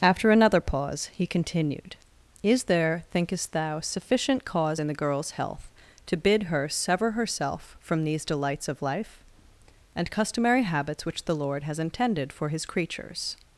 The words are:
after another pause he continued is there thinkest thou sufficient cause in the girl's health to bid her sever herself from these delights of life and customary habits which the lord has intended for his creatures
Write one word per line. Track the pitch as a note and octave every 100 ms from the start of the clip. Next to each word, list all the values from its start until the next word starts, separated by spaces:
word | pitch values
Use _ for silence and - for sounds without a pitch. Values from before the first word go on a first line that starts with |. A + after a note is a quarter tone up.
after | F#3 F#3 A3
another | A3 A3 F#3
pause | - C#3 C#3+ D3 -
he | - F3
continued | F3 E3 E3+ D#3 - - - - _ - -
is | G3+ B3+
there | - E3+ D#3+ E3+ -
thinkest | F3+ F3 F3+ -
thou | D#3+ D#3 D#3
sufficient | - - - B3 - C4
cause | - F3 D#3 D#3
in | D3+
the |
girl's | C#3+ D3 C#3+ D3+
health | - C3 - - - - - -
to |
bid | E3+ G3 G#3+
her | F3+ D#3 D3
sever | - - F#3 A3+
herself | A3 A3+ - C#3+ - - -
from | - E3
these | D3+ D#3
delights | - D3+ C#3+ C#3+ -
of | C3+
life | C#3 D#3 A3+ - - - - - - - _ -
and | E3+
customary | - G#3+ - A#3 B3+
habits | G#3+ D#3 D3 D3+
which | E3 -
the | -
lord | D#3 C#3+ C#3+
has | D3 D3+
intended | D#3+ - B3 F3 C3+
for | - D3+
his | D#3+
creatures | - - E3 - - E3 - - -